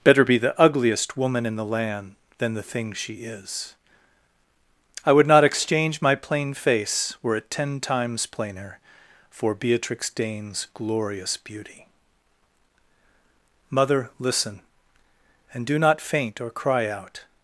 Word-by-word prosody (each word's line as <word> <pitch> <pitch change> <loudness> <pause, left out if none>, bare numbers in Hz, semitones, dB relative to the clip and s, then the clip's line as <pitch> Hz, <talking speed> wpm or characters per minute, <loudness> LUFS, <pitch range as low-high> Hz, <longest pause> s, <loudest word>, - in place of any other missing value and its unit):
Better 140 -1 +9
be 125 0 +5
the 120 - -1
ugliest 135 -9 +4
woman 130 -2 -1
in 110 -1 -4
the 110 - -5
land 105 -3 -4 0.3
than 115 -2 -2
the 105 - -6
thing 110 +1 -7
she 110 +3 -7
is! 110 -4 -9 1.3
I - - +5
would 150 +1 +8
not 150 -1 +9
exchange 155 +1 +2
my 140 -1 +5
plain 145 -1 -3
face, 110 -6 0
were 115 -3 -1
it 110 - -7
ten 140 -2 -4
times 120 -4 -2
plainer, 100 -4 -10 0.5
for 110 -1 -2
Beatrix 120 +2 -2
Dane's 105 -4 -6
glorious 105 -4 -4
beauty. 105 -1 -16 1.8
Mother, 135 -2 +2
listen, 125 -5 -1 0.9
and 120 -1 -7
do 145 +1 +1
not 155 0 +4
faint 130 -9 -3
or 120 -1 -7
cry 125 -1 0
out. 100 -2 -10
120 Hz, 135 wpm, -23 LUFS, 110-140 Hz, 1.8 s, Better